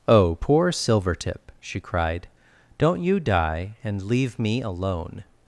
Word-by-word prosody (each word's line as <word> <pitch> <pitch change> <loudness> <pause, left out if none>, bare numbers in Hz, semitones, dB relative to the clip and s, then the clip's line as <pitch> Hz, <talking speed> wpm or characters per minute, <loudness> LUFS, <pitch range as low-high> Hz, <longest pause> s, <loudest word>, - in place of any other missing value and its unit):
"Oh, 90 -7 +6
poor 165 +5 +4
Silvertip," 105 - -1
she - - -8
cried," 85 +1 -3 0.5
don't 165 +4 +2
you 190 +3 +3
die, 85 - -1
and 100 -3 -5
leave 120 +3 -1
me 115 +2 0
alone." 95 -6 -6
105 Hz, 130 wpm, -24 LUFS, 90-130 Hz, 0.5 s, Oh